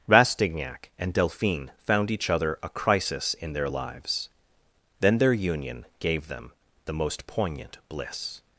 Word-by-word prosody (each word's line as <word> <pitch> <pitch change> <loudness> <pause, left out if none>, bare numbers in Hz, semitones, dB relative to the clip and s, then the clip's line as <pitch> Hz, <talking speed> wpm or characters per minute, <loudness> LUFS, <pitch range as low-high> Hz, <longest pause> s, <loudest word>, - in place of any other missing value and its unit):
Rastignac 105 - +5
and 90 0 -3
Delphine 85 - 0 0.2
found 105 0 +3
each 110 0 -1
other 80 -1 +1
a - - -6
crisis - - +1
in 80 -2 -7
their 70 -1 -1
lives 65 -2 -3 0.7
then 105 +4 +6
their 130 -1 +6
union 75 - -3
gave 80 -2 -1
them - - -10 0.4
the - - -4
most 80 -1 -3
poignant 75 -5 -4
bliss. - - -7
80 Hz, 140 wpm, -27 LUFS, 75-105 Hz, 0.7 s, then